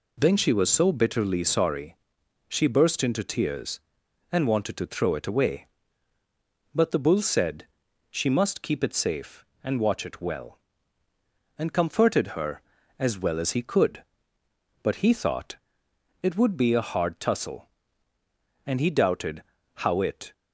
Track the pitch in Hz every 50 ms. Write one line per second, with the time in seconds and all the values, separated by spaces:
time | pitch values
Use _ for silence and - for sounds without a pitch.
0 | _ _ _ - 127 170 196 202 - - 120 101 92 - - - 170 190 165 113
1 | 113 110 - 117 104 98 95 87 85 - - 113 95 82 73 69 71 78 - _
2 | _ _ _ _ _ _ _ _ _ _ - - 156 135 110 131 156 170 - -
3 | - 123 113 - 101 - - 123 101 76 71 67 - - - - _ _ _ _
4 | _ _ _ _ _ _ - 175 151 120 110 107 101 - - - 87 - - -
5 | 120 95 78 76 - - 104 131 135 87 69 - - _ _ _ _ _ _ _
6 | _ _ _ _ _ _ _ _ _ _ _ _ _ _ _ 143 165 - - 151
7 | 131 151 185 208 202 - - - 90 80 76 78 - _ _ _ _ _ _ _
8 | _ _ - - - 139 131 160 196 196 - - - - 151 127 139 120 - -
9 | - 95 80 71 67 - - - _ _ _ _ - 131 135 123 107 107 95 -
10 | - 87 - - 87 87 80 67 60 60 - _ _ _ _ _ _ _ _ _
11 | _ _ _ _ _ _ _ _ _ _ _ - 156 160 - 180 170 156 - -
12 | 226 226 - 147 107 - - 82 78 76 71 - _ _ _ _ _ _ _ _
13 | 135 123 104 95 90 87 80 80 85 - - - - - - 202 156 - - -
14 | _ _ _ _ _ _ _ _ _ _ _ _ _ _ _ _ _ 107 104 -
15 | - 226 233 - - 82 65 62 - _ - _ _ _ _ _ _ _ _ _
16 | _ _ _ _ - 185 170 196 240 233 185 127 127 120 117 120 110 - - 95
17 | 87 87 85 _ - 123 104 - - - 67 60 - _ _ _ _ _ _ _
18 | _ _ _ _ _ _ _ _ _ _ _ _ _ 143 131 127 143 180 156 135
19 | 110 92 90 - - 82 78 78 _ _ _ _ _ _ _ - - 98 87 92
20 | 98 80 - _ - - _ _ _ _